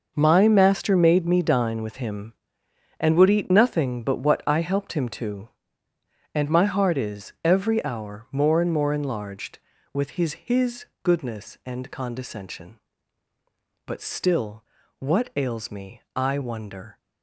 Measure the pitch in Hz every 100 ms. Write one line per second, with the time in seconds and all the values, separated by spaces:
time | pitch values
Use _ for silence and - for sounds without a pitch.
0 | _ - 151 175 220 208 190 196 - 185
1 | 165 180 170 180 156 127 117 113 110 -
2 | 120 104 107 _ _ _ _ _ _ _
3 | 160 160 185 208 - 185 175 170 131 123
4 | 120 - 139 - - 156 165 196 - 160
5 | 123 - 110 101 104 _ _ _ _ _
6 | _ _ _ 151 143 165 202 190 190 147
7 | 107 101 - _ 165 190 196 220 143 117
8 | 104 104 113 135 151 160 175 160 147 147
9 | 143 110 101 98 - - _ _ _ 139
10 | 143 - 165 - - 247 254 240 - _
11 | - 170 127 107 - - - 127 127 -
12 | 123 120 123 110 95 - 87 117 _ _
13 | _ _ _ _ _ _ _ _ - 117
14 | - - 180 170 107 107 _ _ _ _
15 | 135 185 247 - 131 117 - 101 98 113
16 | _ - 131 139 127 113 107 98 104 _
17 | _ _